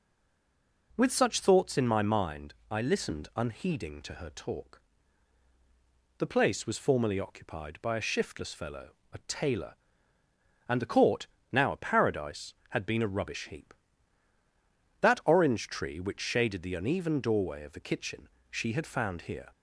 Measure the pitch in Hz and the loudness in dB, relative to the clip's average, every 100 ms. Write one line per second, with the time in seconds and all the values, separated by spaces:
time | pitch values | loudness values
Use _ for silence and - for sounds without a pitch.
0 | _ _ _ _ _ _ _ _ _ - | _ _ _ _ _ _ _ _ _ 2
1 | 262 - 247 - - 190 190 - 123 110 | 2 4 2 4 6 6 6 0 2 4
2 | 104 107 87 73 73 - _ 107 123 202 | 4 2 0 -6 -12 -18 _ -4 0 -2
3 | - 78 73 - 120 - 190 139 82 73 | -2 -6 -6 -4 -4 -2 -4 -4 -6 -10
4 | - 76 82 - - 82 - - _ _ | -12 -10 -12 -10 -8 -8 -10 -20 _ _
5 | _ _ _ _ _ _ _ _ _ _ | _ _ _ _ _ _ _ _ _ _
6 | _ _ - 247 196 101 - - - 127 | _ _ -2 2 2 2 -6 -2 2 4
7 | 113 98 98 - - 80 76 80 117 113 | 4 0 -4 -12 -12 -10 -10 -6 -4 -2
8 | - - - - - - 76 71 65 _ | -2 -2 -2 -6 -12 -8 -10 -10 -14 _
9 | _ - - - 151 107 60 - _ _ | _ -16 -10 -4 -2 -2 -6 -14 _ _
10 | _ _ _ _ _ _ - 123 120 262 | _ _ _ _ _ _ -2 -2 2 6
11 | 175 - - _ _ 123 131 78 - 226 | 6 4 -8 _ _ 2 2 0 2 4
12 | 139 82 73 - - _ _ 123 98 113 | 4 0 -8 -10 -14 _ _ -4 0 0
13 | 110 98 87 71 - 73 - - _ _ | 0 -2 -4 -6 -10 -14 -18 -20 _ _
14 | _ _ _ _ _ _ _ _ _ _ | _ _ _ _ _ _ _ _ _ _
15 | - - - 175 160 110 - - 69 76 | 4 4 4 6 6 2 -4 -6 -6 -4
16 | 95 - - 123 120 98 90 90 101 185 | -6 -4 -2 2 2 0 -4 -2 0 -2
17 | 165 147 117 107 90 73 73 - - 165 | 0 0 2 0 0 -6 -12 -14 -6 -6
18 | - - - _ _ - 117 120 160 139 | -6 -12 -18 _ _ -6 -4 -4 -4 -2
19 | 107 85 - 76 64 _ | -2 -4 -8 -10 -10 _